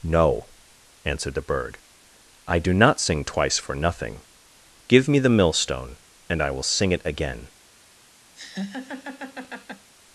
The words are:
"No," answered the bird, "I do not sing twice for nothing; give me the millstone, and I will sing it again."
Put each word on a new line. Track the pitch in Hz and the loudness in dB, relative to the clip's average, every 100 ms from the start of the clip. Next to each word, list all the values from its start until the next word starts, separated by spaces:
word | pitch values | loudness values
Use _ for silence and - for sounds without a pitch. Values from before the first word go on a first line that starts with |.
"No," | 82 82 80 55 - - - _ _ _ | 2 4 4 2 -8 -20 -20 _ _ _
answered | 78 71 71 | -6 -4 -4
the | 69 | -6
bird, | 71 69 60 - _ _ _ _ _ _ - | -4 -4 -4 -14 _ _ _ _ _ _ -2
"I | 87 | 0
do | 87 | 2
not | 92 123 - | 4 4 4
sing | - 78 | -2 -2
twice | 69 - 69 - | -2 -2 0 -2
for | - 69 | -4 -2
nothing; | 82 - 57 53 - _ _ _ _ _ - | -2 -2 -10 -12 -20 _ _ _ _ _ 4
give | 123 139 | 4 6
me | 143 | 4
the | 131 | 6
millstone, | 113 87 - - 65 65 65 _ _ - | 6 4 2 -4 -6 -8 -18 _ _ -6
and | 82 | -2
I | 71 | -2
will | 67 | -2
sing | - - 98 | -4 0 0
it | 87 | 0
again." | 80 76 76 58 62 _ _ _ _ _ _ _ _ - - 190 196 262 254 269 285 262 262 - 254 220 - - _ _ _ | -2 -4 -6 -6 -16 _ _ _ _ _ _ _ _ -20 -14 -10 -8 -10 -12 -14 -14 -14 -16 -16 -16 -16 -16 -20 _ _ _